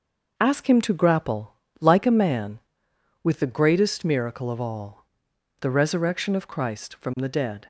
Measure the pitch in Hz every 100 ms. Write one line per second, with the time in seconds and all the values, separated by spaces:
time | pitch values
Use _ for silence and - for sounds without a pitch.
0 | _ _ _ _ 233 285 - 240 - 165
1 | 170 160 - 107 110 _ _ _ 160 180
2 | 254 226 185 120 104 110 _ _ _ _
3 | _ _ 165 156 135 117 151 175 208 -
4 | 165 139 120 - 123 117 120 110 101 -
5 | _ _ _ _ _ _ 135 135 156 180
6 | 170 180 - 190 - - 123 107 - -
7 | 127 127 131 147 123 104